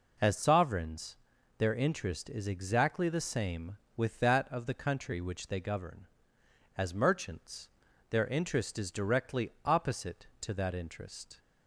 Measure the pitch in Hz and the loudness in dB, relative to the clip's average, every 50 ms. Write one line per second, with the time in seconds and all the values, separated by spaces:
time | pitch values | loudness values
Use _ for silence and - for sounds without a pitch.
0 | _ _ _ - 104 107 98 - - 147 151 170 175 139 107 87 80 78 78 78 | _ _ _ 2 2 2 2 4 4 6 6 6 6 4 0 -2 -2 -4 -6 -8
1 | - - - _ _ _ _ _ _ _ _ _ 110 110 110 117 131 156 156 - | -10 -14 -14 _ _ _ _ _ _ _ _ _ 2 2 4 2 2 0 0 0
2 | - 95 82 - - - - 117 98 101 98 87 95 95 110 120 135 156 - - | -2 -2 -2 -4 -8 -8 -6 -4 -4 -4 -4 -4 -2 2 4 4 4 4 2 0
3 | 180 170 160 170 - - - 120 104 90 85 82 82 87 104 - _ _ _ - | -2 0 0 -2 -4 -2 -2 -2 -2 0 -2 -4 -6 -10 -12 -14 _ _ _ 0
4 | 113 110 - - 123 120 127 135 - - 131 123 117 123 127 - - 147 139 135 | 0 0 2 4 4 6 6 4 2 -2 -8 -6 -4 -6 -6 -2 -2 -2 -2 -2
5 | - - 107 87 90 90 90 - - - 101 95 87 104 104 98 90 82 82 - | -4 -6 -4 -4 -4 -4 -6 -6 -6 -4 -4 -4 -2 -2 -4 -4 -4 -10 -14 -16
6 | 95 - _ _ _ _ _ _ _ _ _ _ _ _ _ - 95 87 87 101 | -20 -20 _ _ _ _ _ _ _ _ _ _ _ _ _ -4 -4 -2 0 2
7 | 123 170 190 - - - 82 - _ - - - - _ _ _ _ _ _ _ | 4 4 4 2 -4 -10 -10 -12 _ -16 -16 -16 -16 _ _ _ _ _ _ _
8 | _ _ - 113 107 - 123 151 175 - - 135 101 - - - 104 90 - 110 | _ _ 2 2 2 2 0 -2 -2 2 0 0 0 0 -4 -4 -6 -4 -2 -2
9 | 101 101 120 131 - - - 127 113 - - _ _ 143 156 170 - 151 123 - | 0 2 2 2 0 -2 -2 -2 -2 -2 -6 _ _ 2 2 2 2 0 -4 -4
10 | - 90 85 _ - - _ _ - - 101 92 95 92 90 90 85 78 - - | -6 -8 -10 _ -18 -20 _ _ -8 -6 -2 -2 -2 -2 -2 -4 -6 -8 -10 -12
11 | 95 - - - - _ - - _ _ _ _ _ | -14 -12 -12 -16 -16 _ -20 -20 _ _ _ _ _